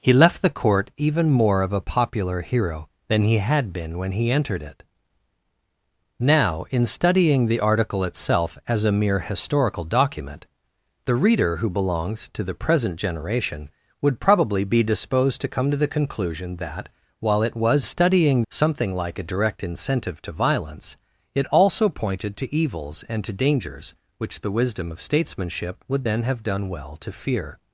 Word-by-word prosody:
He 130 - +6
left 165 +7 +7
the 185 - +5
court 105 -8 +1
even 155 +2 +2
more 110 -7 +4
of 95 0 -1
a 100 -1 -1
popular 100 -6 -2
hero 85 - -3 0.2
than 110 -1 +3
he 110 +2 +3
had 120 +1 0
been 85 -1 -7
when 95 +1 -4
he 115 +4 0
entered 125 - -1
it. 75 - -15 1.4
Now, 125 - +3
in 120 -2 +2
studying 160 - +4
the 115 +1 +1
article 110 -2 +1
itself 85 -1 0
as 115 -3 +1
a 110 - +3
mere 100 -1 +1
historical 105 - -1
document, 75 -2 -1 0.6
the 125 - +1
reader 145 - +3
who 115 - -1
belongs 90 +2 -3
to 110 - -5
the 95 -2 -6
present 115 - +1
generation 85 - -3 0.3
would 140 -4 +1
probably 140 - +4
be 115 +4 +3
disposed 130 +4 +1
to - - -1
come 130 +2 -1
to 145 - 0
the 150 0 0
conclusion 90 - -3
that, 90 -1 -8 0.3
while 105 -1 +1
it 115 - -2
was 115 +5 +2
studying 175 -8 +4
something 150 -11 0
like 85 -1 -5
a 90 -3 -7
direct 100 +3 -1
incentive 90 - -3
to - - -8
violence, 75 -1 -2 0.4
it 140 -1 +1
also 200 +2 +4
pointed 100 - -5
to 135 +2 -4
evils 85 - -3
and 110 -2 -3
to 110 - -5
dangers 135 +5 -1 0.2
which - - -5
the 105 - -4
wisdom 105 -6 -1
of 80 - -11
statesmanship 90 - -2
would 135 -2 -2
then 115 0 0
have 120 -2 -3
done 100 -2 -3
well 75 -4 -9
to - - -8
fear. - - -5
110 Hz, 170 wpm, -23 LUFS, 90-135 Hz, 1.4 s, left